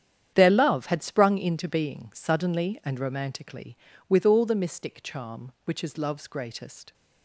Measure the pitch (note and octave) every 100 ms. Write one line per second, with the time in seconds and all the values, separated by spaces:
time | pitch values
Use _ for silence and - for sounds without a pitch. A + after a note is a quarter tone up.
0 | _ _ _ - F3+ G3+ C#4 C#3+ - E3
1 | - - G3+ G3 F3+ E3 E3+ E3 D3+ C#3+
2 | B2 - - D#3+ F3+ E3+ F3 A3 C#3+ B2+
3 | C3 C3+ C#3 - - B2+ A#2+ - - -
4 | _ F#3 G#3 A3 A3+ G#3+ F3+ - - -
5 | - C#3+ A#2 A#2 B2 _ - D#3 D#3 -
6 | D3 D3 - C#3+ A#2+ - A#2 - - _
7 | _ _